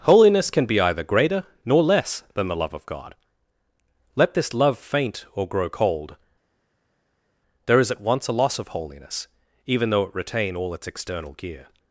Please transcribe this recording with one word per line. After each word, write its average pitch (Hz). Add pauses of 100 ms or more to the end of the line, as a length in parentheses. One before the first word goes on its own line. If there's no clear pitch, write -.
Holiness 185
can 143
be 107
either 87
greater 160 (200)
nor 147
less 175 (100)
than 98
the 87
love 80
of 78
God. - (1000)
Let 160
this -
love 131
faint 139
or 98
grow 92
cold, 80 (1500)
there 120
is 123
at -
once 117
a 120
loss 127
of 107
holiness, 71 (380)
even 117
though 101
it 95
retain 95
all 90
its -
external 80
gear. 82 (240)